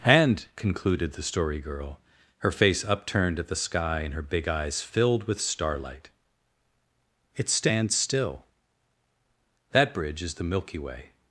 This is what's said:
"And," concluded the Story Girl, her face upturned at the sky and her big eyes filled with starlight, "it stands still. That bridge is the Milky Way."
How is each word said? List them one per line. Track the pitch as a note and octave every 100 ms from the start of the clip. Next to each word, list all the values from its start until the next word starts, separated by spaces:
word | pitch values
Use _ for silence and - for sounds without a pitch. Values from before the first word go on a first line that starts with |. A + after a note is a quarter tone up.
"And," | B2 D3+ D3 G2 -
concluded | - G#2 F2 G2 F2 E2
the | -
Story | - F#2 D#2 D2
Girl, | C#2+ C#2+ C#2+ C#2+ _ _ _ _
her | G2+
face | G2+ G2+ F2
upturned | G#2 G2+ - G2+ F2+ E2
at | E2
the |
sky | F#2 - F2 E2 D#2+
and | D#2
her | C#2+
big | D2 E2+ E2
eyes | D#2+ D2+ -
filled | - A2+ A#2+ A#2+
with | G#2 G2+
starlight, | - - D#2 D2 C2+ C2+ - _ _ _ _ _ _ _ _ _ _ _ _
"it | - -
stands | - - A2 A2
still. | - - C3 A2+ C2+ _ _ _ _ _ _ _ _ _ _ _ _ _
That | B2 C#3
bridge | G2 D2+ D2+
is | F2
the | -
Milky | F2 F#2+ - E2
Way." | C#2 B1+ - _ _